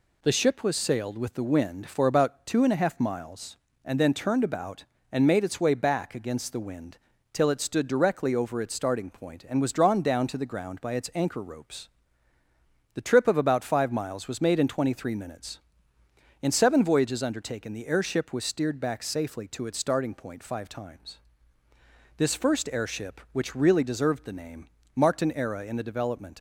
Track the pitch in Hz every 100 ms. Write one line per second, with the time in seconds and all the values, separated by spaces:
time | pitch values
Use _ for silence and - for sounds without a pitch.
0 | _ _ 151 - 254 - 208 - - 127
1 | 101 107 123 - 120 151 101 87 104 -
2 | 131 143 135 _ - 226 262 175 175 -
3 | 113 90 80 95 - - _ _ - 135
4 | 151 139 - 247 208 90 90 95 - _
5 | _ 131 139 190 196 - 170 135 143 139
6 | - 127 117 123 - 120 101 87 85 -
7 | _ _ _ - 151 143 - 160 135 131
8 | 180 - 139 120 120 120 110 - 131 123
9 | 92 - 90 85 - 131 135 - 175 214
10 | 143 123 127 135 135 104 92 92 120 123
11 | - 170 175 - 92 78 - - - _
12 | _ _ _ _ _ _ _ _ _ -
13 | - 247 240 160 139 127 - 143 135 117
14 | 98 95 - 120 170 170 135 - 135 123
15 | 123 110 90 80 - - _ _ _ _
16 | _ _ _ _ 139 - 233 294 170 151
17 | 123 127 127 110 - 113 110 107 117 170
18 | 185 170 - 127 - - 156 143 127 113
19 | - 156 151 - 101 - 117 - - 131
20 | 127 95 95 87 - 117 98 - 95 78
21 | - - _ _ _ _ _ _ _ _
22 | _ - 151 - 269 311 - 123 110 -
23 | 98 - - 135 - 131 151 180 127 117
24 | 147 143 - 95 82 82 80 _ _ -
25 | 151 165 160 147 120 101 101 117 113 113
26 | 120 117 95 80